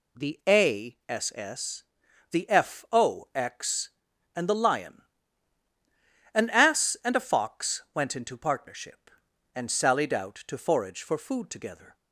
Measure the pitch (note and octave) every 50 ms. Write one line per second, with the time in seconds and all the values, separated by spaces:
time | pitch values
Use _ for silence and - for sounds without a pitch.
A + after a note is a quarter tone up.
0 | _ _ _ B2 C#3 C#3+ D#3+ _ _ F#3 G3+ G#3+ G3+ D3+ G#2+ G2+ A2 A#2+ - _
1 | _ - A#2+ G#2+ - - - A#2 G#2 G2 A#2+ - - - - - _ _ _ _
2 | _ _ _ _ _ _ - E3+ F#3 - G#3+ F3+ - - - - - _ - A3+
3 | A3 C#3 F#2 F2+ - _ _ C3+ B2 B2 _ _ - - - - - - _ _
4 | _ _ _ _ _ _ _ E3+ F3 F3 G#3+ A3 A3+ G#3+ D#3 G#2+ F2 D#2+ - -
5 | _ _ _ _ _ _ _ _ _ _ _ _ _ _ _ _ _ _ _ _
6 | _ _ _ _ _ _ - A3 A3+ A#3 - - C#4 D#4+ D4+ - - - - -
7 | - A#3+ B3+ B3+ - - - A#2+ G#2 A2+ _ _ - - - - - _ _ D#3
8 | C#3+ B2 - C3+ A#2+ - B2+ A#2 - D#3 C#3 B2 - - F2 - - - - _
9 | _ - - _ _ _ _ _ _ _ _ B2+ B2 A2 - - - C3+ B2+ C#3+
10 | D3+ C3+ C3+ G#2 F#2+ G2 - - - - D3 B2+ - - E3 C3 G2+ F#2+ F#2 -
11 | - - D#3+ D3 - - C4+ B3 G#3+ - - G#2+ - G#2 F2 - - - - _
12 | _ _